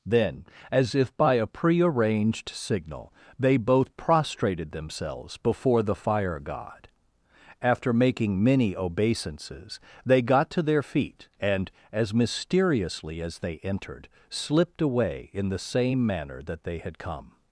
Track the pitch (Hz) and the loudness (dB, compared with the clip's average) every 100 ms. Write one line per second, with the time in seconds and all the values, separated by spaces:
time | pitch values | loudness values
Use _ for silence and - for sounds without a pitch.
0 | - 233 110 69 - - - 131 127 143 | 2 2 2 -2 -16 -20 -2 0 2 2
1 | 127 - 151 123 110 - 165 170 175 127 | 0 2 2 4 0 0 2 4 2 4
2 | 110 110 107 110 - - - 104 78 65 | 2 4 2 0 -8 -12 -4 -4 -4 -12
3 | 55 _ - - 131 135 110 131 131 - | -14 _ -20 -2 2 2 4 2 2 -4
4 | - 165 151 - 107 85 80 80 78 - | 2 2 2 -2 -2 -2 -6 -8 -10 -8
5 | 78 64 - - 120 107 135 117 104 98 | -8 -8 -14 -4 -2 0 2 2 2 -2
6 | - 107 95 78 73 76 107 - - _ | 0 0 -2 -4 -8 -10 -12 -18 -20 _
7 | _ _ _ _ - - 123 120 135 117 | _ _ _ _ -20 -2 0 0 2 4
8 | 127 - 110 95 113 135 110 90 90 85 | 4 2 0 4 4 4 2 0 -4 0
9 | 110 113 - 73 - 71 107 - - - | 0 0 -4 -10 -14 -16 -16 -18 -18 -10
10 | 123 131 120 127 - - 156 151 - 151 | 2 2 6 2 4 -2 2 0 0 -2
11 | 104 - - _ 101 98 92 _ _ 107 | -2 -8 -20 _ -2 0 -4 _ _ -4
12 | 113 113 117 - - 180 185 131 85 - | 0 2 0 -2 0 2 2 0 -2 -6
13 | 78 82 82 - 92 80 95 98 - 67 | -10 -6 -8 -6 -8 -6 -6 -6 -6 -16
14 | - _ _ - - 151 175 - 156 123 | -18 _ _ -12 -2 0 0 -2 -2 0
15 | 101 67 - 95 98 92 - 127 127 131 | 0 -2 -8 -4 -4 -4 -4 -2 0 0
16 | 117 87 71 65 78 82 - 85 95 80 | 0 -2 -6 -12 -10 -10 -8 -8 -10 -12
17 | - 76 - _ _ | -10 -10 -14 _ _